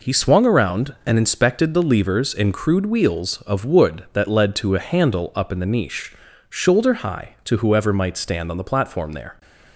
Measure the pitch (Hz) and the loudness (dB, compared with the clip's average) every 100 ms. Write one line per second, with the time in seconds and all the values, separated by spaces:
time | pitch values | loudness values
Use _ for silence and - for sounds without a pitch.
0 | 127 131 - 165 247 170 98 92 - - | -4 -2 4 4 6 4 2 -2 -6 -6
1 | - 113 110 - 123 - 160 165 170 113 | 0 2 2 2 0 2 0 0 2 2
2 | 92 98 135 - 104 - - 180 208 233 | 2 0 -2 -2 -2 0 0 0 0 0
3 | 147 85 92 - - 101 117 180 101 80 | 0 0 -6 -10 -4 -4 2 4 4 0
4 | - 101 101 107 104 98 101 95 - 175 | -6 -4 0 2 2 0 -2 -2 -2 0
5 | 156 92 87 - 92 90 90 117 85 - | 0 0 -6 -6 -6 -4 -2 -4 -4 -10
6 | - - - - _ - - 185 254 247 | -14 -20 -20 -20 _ -2 2 4 2 -2
7 | 101 90 - _ - 113 110 107 107 98 | -6 -8 -14 _ -4 0 2 2 2 0
8 | 92 - - 85 82 87 92 135 - - | -2 -4 -6 -6 -4 -8 -4 -4 -4 -6
9 | 78 73 - - _ _ _ | -8 -10 -14 -20 _ _ _